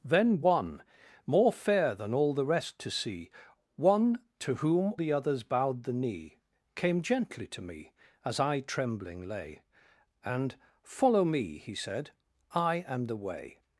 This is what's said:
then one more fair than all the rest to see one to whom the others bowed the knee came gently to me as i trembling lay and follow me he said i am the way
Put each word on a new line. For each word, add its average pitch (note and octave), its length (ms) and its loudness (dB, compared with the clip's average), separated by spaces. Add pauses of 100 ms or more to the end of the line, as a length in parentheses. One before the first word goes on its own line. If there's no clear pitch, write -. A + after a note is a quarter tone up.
then F3+ 380 4
one B2+ 400 2 (460)
more G3 260 6
fair F3+ 400 2
than G#2 200 -4
all D3 200 2
the C#3 120 0
rest D#3 340 -2
to G#2 120 -8
see F2 380 -6 (460)
one G#3+ 480 4 (160)
to C3 160 -2
whom F3 420 0
the D#3 160 -2
others C#3 320 -2
bowed B2+ 400 0
the B2+ 80 -2
knee G#2+ 440 -4 (380)
came F3 260 0
gently A3 480 -2
to - 120 -12
me E2 320 -12 (320)
as A#2+ 160 -2
i C#3+ 180 2
trembling G2+ 640 -4
lay F2+ 400 -10 (640)
and B2+ 320 -2 (260)
follow A#3 400 4
me C3 340 0
he - 180 -12
said A2 360 -6 (400)
i E3+ 320 0
am B2+ 220 -4
the A2+ 100 -4
way F2 460 -8 (180)